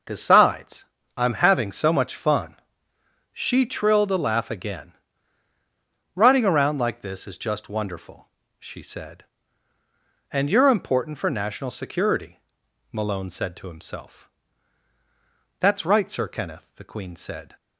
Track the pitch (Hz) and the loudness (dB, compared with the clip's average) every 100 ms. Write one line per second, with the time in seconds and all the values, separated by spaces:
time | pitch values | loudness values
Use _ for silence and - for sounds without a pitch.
0 | - 104 - 196 156 80 - - _ _ | -8 -8 6 8 8 2 -12 -16 _ _
1 | _ - 123 107 180 165 101 - 151 165 | _ -2 -2 4 4 4 0 0 2 2
2 | 123 - 156 139 82 - _ _ _ _ | -2 -2 0 0 -2 -16 _ _ _ _
3 | _ _ _ - - 247 262 - 214 214 | _ _ _ -8 -2 0 0 0 2 4
4 | 202 185 127 113 - 104 107 85 78 _ | 4 0 2 0 -2 -6 -6 -8 -12 _
5 | _ _ _ _ _ _ _ _ _ _ | _ _ _ _ _ _ _ _ _ _
6 | _ 180 233 269 220 156 143 147 120 - | _ 4 6 6 4 4 2 2 -2 -2
7 | 101 95 - 90 113 107 - 104 104 85 | -8 -8 -10 -8 -4 -6 -4 -4 -4 -8
8 | - - _ _ _ _ - 90 78 - | -12 -20 _ _ _ _ -16 -14 -10 -10
9 | 78 - _ _ _ _ _ _ _ _ | -12 -16 _ _ _ _ _ _ _ _
10 | _ _ _ 139 143 208 277 226 - 127 | _ _ _ -4 0 4 4 2 0 -2
11 | 151 147 185 113 104 - 131 - 135 - | -2 -4 -4 -2 -4 -6 -8 -8 -6 -2
12 | 208 170 82 _ _ _ _ _ _ 110 | 0 -2 -6 _ _ _ _ _ _ -4
13 | 107 98 95 - 92 87 92 80 - 85 | -2 -2 -4 -4 -6 -6 -14 -10 -10 -10
14 | - - _ _ _ _ _ _ _ _ | -12 -20 _ _ _ _ _ _ _ _
15 | _ _ _ _ _ _ 190 202 160 214 | _ _ _ _ _ _ 0 0 0 0
16 | 190 - 104 - 87 80 _ - 101 110 | 0 -4 -4 -4 -8 -8 _ -20 -10 -8
17 | 92 85 - 80 73 - _ | -8 -10 -10 -10 -12 -20 _